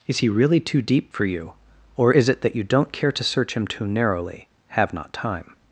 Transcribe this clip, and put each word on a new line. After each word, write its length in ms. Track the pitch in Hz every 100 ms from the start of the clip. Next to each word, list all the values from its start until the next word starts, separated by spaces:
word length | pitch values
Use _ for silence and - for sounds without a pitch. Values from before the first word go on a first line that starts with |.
| -
Is 120 | 131
he 100 | 120
really 300 | 104 143 165
too 220 | - 147
deep 320 | 107 135 -
for 120 | -
you? 280 | 101 87 80 - _ - _
Or 180 | - 120
is 180 | 135 120
it 120 | 123
that 160 | 117 120
you 80 |
don't 280 | 101 131 151
care 200 | - 147
to 120 | -
search 320 | 123 - 120 120
him 120 | 101
too 180 | - 101
narrowly, 640 | 107 117 90 87 - - _ _
have 240 | - 101
not 180 | 85 71
time? 460 | - 117 90 - - _